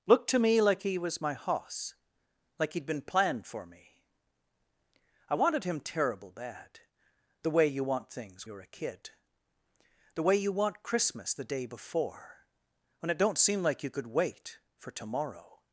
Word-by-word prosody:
"Looked 235 +4 +7
to 255 - +5
me 225 -1 +6
like 200 -2 +4
he 195 -2 -1
was 175 -2 -3
my 150 -1 -1
hoss. - - -4 0.6
Like 155 -1 -1
he'd 170 -5 -5
been 150 -3 -3
planned 190 +1 +2
for - - -10
me. - - -25 1.2
I - - +2
wanted 310 -8 +3
him 175 -4 -3
terrible 115 - -2
bad, 120 +4 -12 0.6
the 160 - 0
way 160 -1 +6
you 135 -2 -2
want 135 -1 -3
things 100 -5 -12
you're 105 -3 -13
a 90 - -21
kid - - -9 1.0
the 160 - -1
way 190 +4 +6
you 200 0 0
want 210 +1 -1
Christmas 235 -1 +1
the 135 - -8
day 130 +1 -4
before, 120 -1 -6 0.5
when 170 - -4
it 170 - 0
don't 205 +2 +3
seem 200 -3 +6
like - - +1
you 140 - -4
could 140 -2 -6
wait 115 - -3 0.2
for - - -13
tomorrow." - - -7
160 Hz, 170 wpm, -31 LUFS, 135-200 Hz, 1.2 s, Looked